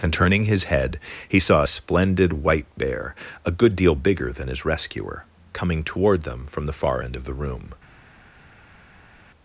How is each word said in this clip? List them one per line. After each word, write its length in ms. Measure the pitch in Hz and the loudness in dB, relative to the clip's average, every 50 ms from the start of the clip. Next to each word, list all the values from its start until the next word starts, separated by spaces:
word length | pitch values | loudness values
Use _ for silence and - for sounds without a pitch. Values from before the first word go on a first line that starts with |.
And 100 | - 85 | 0 0
turning 340 | 80 - 95 90 98 104 110 | 0 2 4 4 4 2 2
his 200 | 104 107 92 - | 2 2 0 2
head, 340 | - 80 67 65 64 - 73 - - - - - _ | 0 0 0 0 -2 -6 -8 -12 -14 -16 -16 -6 _
he 100 | - 95 | 2 2
saw 240 | - - 98 76 | 4 6 4 4
a 60 | 71 | 6
splendid 680 | 73 - - - - 80 87 95 95 95 90 95 85 | 4 2 0 0 0 2 2 4 4 4 4 2 2
white 340 | 82 71 71 80 80 78 73 _ _ | 2 0 0 0 0 0 -2 _ _
bear, 380 | - 65 67 62 57 - - - - - - - - _ | -4 -4 -4 -4 -6 -8 -12 -14 -14 -18 -18 -18 -6 _
a 60 | 87 | -4
good 240 | 87 - 120 117 98 | 2 4 4 4 4
deal 200 | 85 92 87 78 | 6 4 4 4
bigger 360 | 67 - 98 98 85 65 62 | 4 2 0 0 0 -2 -8
than 160 | 62 - 65 | -6 -8 -8
his 180 | 64 64 62 - | -6 -6 -4 -2
rescuer, 600 | 78 78 - - - - - 50 50 50 - - _ _ _ - - | -2 0 0 -2 -4 -4 -10 -10 -10 -12 -14 -16 _ _ _ -20 -14
coming 300 | - - 92 87 82 80 | -8 -4 -2 -2 -2 -2
toward 400 | 76 - - 90 95 104 98 87 | -4 -4 -2 2 4 4 4 2
them 240 | 71 67 60 60 64 | 0 -6 -10 -10 -12
from 200 | 67 - 71 73 | -10 -8 -6 -6
the 60 | 73 | -6
far 300 | - - - 71 65 62 | -4 -2 -2 -2 0 -2
end 160 | 65 64 62 | -4 -6 -10
of 80 | 58 65 | -10 -10
the 100 | 73 65 | -10 -8
room. 400 | 67 73 67 62 52 - - - _ - - - - - - - - - - - - - - - - - - - - - - - - - - - - - - _ _ | -8 -6 -8 -8 -10 -12 -16 -20 _ -20 -20 -20 -20 -20 -20 -20 -20 -20 -20 -20 -20 -20 -20 -20 -20 -20 -20 -20 -20 -20 -20 -20 -20 -20 -20 -20 -20 -20 -20 _ _